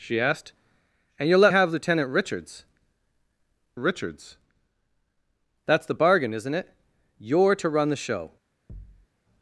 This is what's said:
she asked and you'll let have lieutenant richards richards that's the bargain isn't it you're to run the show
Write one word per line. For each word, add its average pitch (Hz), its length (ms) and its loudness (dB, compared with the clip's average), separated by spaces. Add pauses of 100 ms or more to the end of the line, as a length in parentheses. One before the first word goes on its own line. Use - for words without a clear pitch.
she 117 180 -4
asked 135 340 -4 (640)
and 143 100 0
you'll 185 100 6
let 202 140 8
have 180 240 2
lieutenant 160 360 -2
richards 131 540 -6 (1160)
richards 120 580 -6 (1300)
that's 156 220 0
the 139 80 -4
bargain 147 400 2
isn't 117 220 -6
it - 180 -8 (460)
you're 175 380 2
to 170 120 -4
run 151 220 0
the 139 60 -2
show 90 340 -8 (1120)